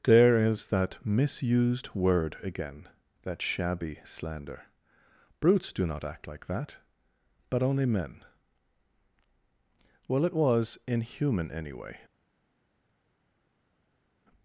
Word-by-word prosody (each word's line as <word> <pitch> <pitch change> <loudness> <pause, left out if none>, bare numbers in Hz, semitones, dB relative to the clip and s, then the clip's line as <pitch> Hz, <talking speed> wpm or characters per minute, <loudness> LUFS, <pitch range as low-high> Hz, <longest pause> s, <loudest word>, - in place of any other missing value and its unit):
"There 120 0 +9
is 110 -1 +2
that 95 -2 -1
misused 120 +1 +1
word 90 -5 +1
again 75 -6 -8 0.3
that - - -7
shabby 85 -4 -3
slander. 75 -3 -8 0.7
Brutes 185 +3 +4
do 95 - -1
not 80 -2 -5
act - - -9
like - - -13
that, - - -6 0.7
but 125 - +1
only 135 +1 +2
men." 100 - -2 1.8
"Well, 135 +5 +2
it 175 - -1
was 120 -7 +3
inhuman, 115 - -2
anyway." 75 -5 -10
110 Hz, 95 wpm, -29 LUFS, 85-125 Hz, 1.8 s, There